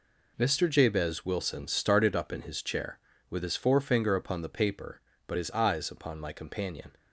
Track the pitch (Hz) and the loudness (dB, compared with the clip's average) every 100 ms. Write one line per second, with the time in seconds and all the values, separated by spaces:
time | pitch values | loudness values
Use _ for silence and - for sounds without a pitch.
0 | _ _ _ - 127 - 175 147 123 101 | _ _ _ -2 0 2 4 6 6 4
1 | 85 85 92 90 - 73 73 - - 104 | 0 -2 -2 -2 -2 -8 -4 -2 4 6
2 | 107 92 - - 78 78 - 80 71 - | 6 2 -4 -8 -6 -8 -4 -4 -4 -12
3 | _ _ _ 90 87 - 127 135 139 120 | _ _ _ -4 -4 -2 2 2 4 2
4 | 110 95 - 90 80 - 104 98 - - | 2 0 0 -4 -4 0 0 0 -12 -14
5 | _ _ - - 87 110 110 82 - - | _ _ -6 -4 -2 0 2 0 -6 -10
6 | 85 78 76 - - - 95 80 - _ | -10 -8 -8 -10 -8 -6 -6 -6 -14 _
7 | _ | _